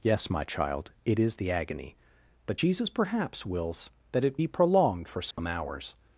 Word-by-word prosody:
"Yes, 110 -2 +3
my - - -1
child, 70 0 -4
it 115 -1 +2
is 115 0 +4
the 95 -3 -3
agony, 85 -3 -5 0.5
but - - -4
Jesus 185 +5 +2
perhaps 220 - -1
wills 85 -2 -3 0.2
that 125 - +2
it 135 0 +1
be 160 +3 0
prolonged 175 - +4
for - - -7
some 85 - +1
hours." 85 -2 -5
110 Hz, 175 wpm, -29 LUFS, -, 0.5 s, is